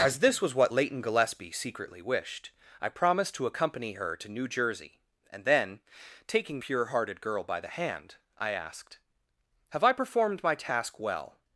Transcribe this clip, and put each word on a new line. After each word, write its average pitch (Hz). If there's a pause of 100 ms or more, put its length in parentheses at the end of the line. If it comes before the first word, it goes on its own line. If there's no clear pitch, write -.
As 131
this 202
was 147
what 123
Leighton 131
Gillespie 110
secretly 90
wished, - (280)
I -
promised 180
to 131
accompany 117
her 87
to -
New 120
Jersey, 117 (280)
and 101
then, 113 (440)
taking 160
pure 123
hearted 110
girl 104
by 87
the 87
hand, 98 (240)
I 107
asked: 82 (720)
"Have 151
I 254
performed 226
my 160
task -
well?" 92 (180)